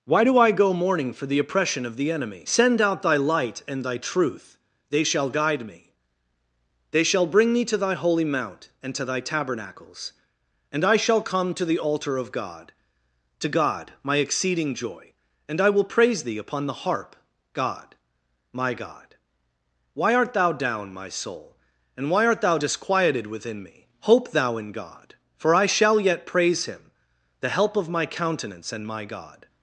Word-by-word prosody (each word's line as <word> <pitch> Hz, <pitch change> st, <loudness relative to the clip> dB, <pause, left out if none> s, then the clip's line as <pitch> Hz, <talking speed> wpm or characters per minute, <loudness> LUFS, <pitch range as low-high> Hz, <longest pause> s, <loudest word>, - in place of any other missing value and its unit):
Why 225 Hz, -, +5 dB
do 255 Hz, +1 st, +5 dB
I 230 Hz, -2 st, +8 dB
go 200 Hz, -2 st, +3 dB
mourning 175 Hz, -8 st, -1 dB
for 140 Hz, -, -9 dB
the 140 Hz, +1 st, 0 dB
oppression 145 Hz, -3 st, 0 dB
of 120 Hz, -1 st, -8 dB
the 140 Hz, +5 st, -2 dB
enemy? 105 Hz, -, -6 dB
Send 235 Hz, -1 st, +4 dB
out 200 Hz, -2 st, +1 dB
thy 160 Hz, -4 st, +4 dB
light 140 Hz, -5 st, -1 dB
and 135 Hz, -2 st, -6 dB
thy 125 Hz, -1 st, -3 dB
truth; 120 Hz, -, -3 dB, 0.3 s
They 150 Hz, +2 st, +2 dB
shall 150 Hz, -3 st, +1 dB
guide 150 Hz, -2 st, 0 dB
me; 105 Hz, -, -19 dB, 1.0 s
They 160 Hz, +1 st, +3 dB
shall 180 Hz, +2 st, +3 dB
bring 220 Hz, +6 st, +4 dB
me 240 Hz, 0 st, +1 dB
to 215 Hz, -1 st, 0 dB
thy 195 Hz, -1 st, -1 dB
holy 170 Hz, -2 st, +1 dB
mount, 130 Hz, -7 st, -5 dB
And 130 Hz, 0 st, -8 dB
to 135 Hz, -, -3 dB
thy 130 Hz, 0 st, -3 dB
tabernacles. 125 Hz, -, -6 dB, 0.6 s
And 145 Hz, +4 st, -3 dB
I 220 Hz, +4 st, +6 dB
shall 220 Hz, 0 st, +3 dB
come 185 Hz, -2 st, -2 dB
to 180 Hz, -, -3 dB
the 165 Hz, 0 st, +1 dB
altar 150 Hz, -2 st, -2 dB
of 125 Hz, -5 st, -6 dB
God, -, -, -9 dB, 0.7 s
To -, -, -1 dB
God, -, -, -1 dB
my 140 Hz, +1 st, 0 dB
exceeding 155 Hz, +1 st, 0 dB
joy; -, -, -10 dB, 0.4 s
And 155 Hz, +5 st, -2 dB
I 205 Hz, -, +6 dB
will 200 Hz, 0 st, +3 dB
praise 230 Hz, +3 st, +3 dB
thee 110 Hz, -3 st, -6 dB
upon 145 Hz, +7 st, -6 dB
the 135 Hz, -3 st, -6 dB
harp, -, -, -4 dB, 0.4 s
God, -, -, -5 dB, 0.6 s
my 125 Hz, 0 st, -2 dB
God. 115 Hz, -5 st, -14 dB, 0.8 s
Why 225 Hz, -, +2 dB
art 245 Hz, 0 st, +2 dB
thou 180 Hz, -4 st, +3 dB
down, 120 Hz, -9 st, -4 dB
my 95 Hz, 0 st, -12 dB
soul. -, -, -9 dB, 0.4 s
And 140 Hz, +3 st, -5 dB
why 205 Hz, +6 st, +4 dB
art 230 Hz, -1 st, +2 dB
thou 170 Hz, -, +3 dB
disquieted 150 Hz, -, +1 dB
within 110 Hz, -1 st, -9 dB
me? 90 Hz, -, -24 dB, 0.2 s
Hope 245 Hz, +3 st, +5 dB
thou 125 Hz, -7 st, +1 dB
in 105 Hz, -2 st, -9 dB
God; -, -, -14 dB, 0.2 s
for 160 Hz, -, +3 dB
I 185 Hz, +4 st, +6 dB
shall 215 Hz, +2 st, +5 dB
yet 190 Hz, -4 st, +1 dB
praise 175 Hz, -1 st, +2 dB
him. -, -, -14 dB, 0.5 s
The -, -, -1 dB
help 210 Hz, +2 st, +1 dB
of 195 Hz, -6 st, -1 dB
my 170 Hz, -2 st, -1 dB
countenance 150 Hz, -, -5 dB
and 110 Hz, -1 st, -9 dB
my 110 Hz, -1 st, -7 dB
God. 100 Hz, -, -14 dB
155 Hz, 180 wpm, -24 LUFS, 125-190 Hz, 1.0 s, I